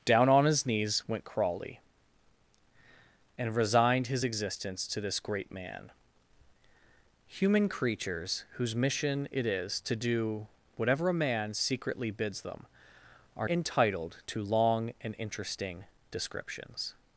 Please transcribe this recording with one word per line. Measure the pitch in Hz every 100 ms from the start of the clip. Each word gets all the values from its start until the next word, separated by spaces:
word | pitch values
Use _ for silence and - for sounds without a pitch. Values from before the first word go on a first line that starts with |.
Down | - 113 127
on | 139
his | 147 151
knees | 127 107 107 - -
went | 113
Crawley | - - 92 90 - - _ _ _ _ _ _ _ _ _ _ - - - _ _ -
and | 117
resigned | 110 107 117 120 127 120
his | 131
existence | 123 110 101 - 101 92 -
to | 110
this | 101 -
great | - 104 -
man. | 95 90 50 101 - _ _ _ _ - - _ _ _ _ _ _ _
Human | - 196 208 202
creatures, | - 127 107 - 85 92 - - -
whose | 120
mission | 113 131 - 147 139 143
it | 135
is | 117 95 92 -
to | -
do | 113 120 117 110 107 107 _ _ -
whatever | 110 139 175
a |
man | 175 143 113 107
secretly | 104 - 131 - - 117
bids | 107 107 92
them, | - - - - - - - - _ -
are | 110
entitled | 175 160 - 110 92 82 - -
to | 110
long | 101 110 113 113 113 -
and | 117 107
interesting | 107 - 95 - 95 87 104 _ _
descriptions. | - - - - - - - - - _